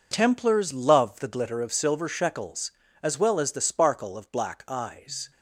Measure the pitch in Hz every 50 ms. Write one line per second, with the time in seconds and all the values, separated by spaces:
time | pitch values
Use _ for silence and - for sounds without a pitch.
0 | _ _ - - 220 247 247 247 - 233 220 214 196 160 135 127 123 139 151 139
1 | 120 98 - - 143 120 104 123 117 107 117 120 120 113 - - - 147 151 151
2 | 170 151 - - 180 165 - - 104 82 - - - - _ _ _ _ _ _
3 | - 156 143 135 196 226 214 165 143 135 - 131 - - - - 165 151 127 -
4 | 113 98 92 107 101 _ - 123 110 92 85 _ - - 131 127 117 104 82 87
5 | - - - - - - _ _